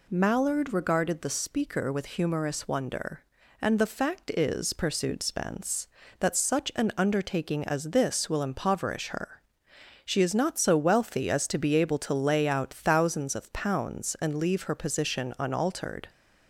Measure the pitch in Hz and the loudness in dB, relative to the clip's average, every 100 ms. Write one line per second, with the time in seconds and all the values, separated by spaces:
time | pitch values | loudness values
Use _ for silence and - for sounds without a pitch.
0 | _ 180 196 240 277 294 285 190 175 165 | _ 2 4 4 2 0 0 -2 2 2
1 | 165 160 143 - - 285 285 - 123 139 | 2 -2 -4 -4 -4 -4 -2 -2 -2 -4
2 | 143 - 170 165 151 147 - 143 131 - | -4 -2 0 0 -2 -4 -4 -4 -2 -6
3 | - - _ _ - _ 214 220 214 - | -6 -10 _ _ -20 _ 2 4 2 2
4 | 269 370 - - 151 64 - - 160 - | -2 -2 -4 0 2 0 -4 -2 -2 -2
5 | 135 - - - - - - - - - | -4 -2 -4 -4 -6 -8 -6 -6 -8 -18
6 | - - 190 - - 269 - - 220 - | -20 -2 0 0 0 0 0 0 0 2
7 | 196 208 - 175 - 147 - 143 156 247 | 2 2 0 -2 -2 -4 -2 -4 0 2
8 | 208 - - 151 135 135 190 190 117 - | 2 -2 -2 -2 -2 -2 0 0 -2 -4
9 | - - - - _ _ _ - - - | -6 -8 -8 -16 _ _ _ -20 -20 -18
10 | - 196 180 208 311 - - 160 151 220 | -2 2 4 4 0 2 4 6 6 4
11 | 226 131 104 135 - 156 147 151 160 147 | 2 -4 0 0 0 0 2 4 2 0
12 | - 139 139 151 147 139 131 - - 160 | 0 0 2 2 2 0 -4 -2 2 4
13 | 165 160 139 110 - - 202 175 117 - | 4 0 -4 -6 -8 -6 -2 -2 -2 -6
14 | - - 160 147 170 190 - 151 156 - | -8 -2 -2 0 0 0 -2 -4 -2 -2
15 | 151 - 127 120 135 127 175 - - 50 | -2 -2 -6 -4 -4 0 -2 -2 -8 -8
16 | - _ _ _ | -14 _ _ _